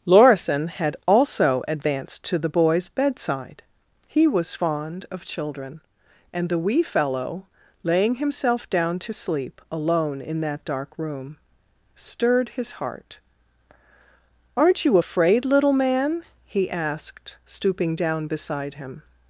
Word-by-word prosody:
Lorison 185 - +7
had 160 -3 -3
also 190 - +4
advanced 150 -3 -3
to 175 - 0
the 165 +1 -2
boy's 170 +2 +2
bedside. 275 -1 -2 0.5
He 315 +1 +4
was 180 - 0
fond 160 +2 -4
of 185 -2 -10
children; 145 0 -8 0.5
and 175 0 -2
the 175 -1 0
wee 215 - +2
fellow, 150 - -2 0.3
laying 185 +8 +2
himself 260 -3 -1
down 175 0 0
to 220 - -6
sleep 155 - -4
alone 160 -3 -1
in 160 +4 -5
that 150 -1 -5
dark 140 0 -6
room, 150 -2 -7 0.6
stirred 245 0 0
his 245 +1 -6
heart. - - -9 1.3
"Aren't 340 +7 +4
you 270 -12 +6
afraid, 180 +7 +3
little 280 +1 +5
man?" 270 +5 +1 0.2
he 195 -3 -2
asked, 155 -3 -6
stooping 180 -4 -1
down 160 -2 -2
beside 145 -2 -5
him. 135 -3 -13
170 Hz, 130 wpm, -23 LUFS, 150-235 Hz, 1.3 s, Lorison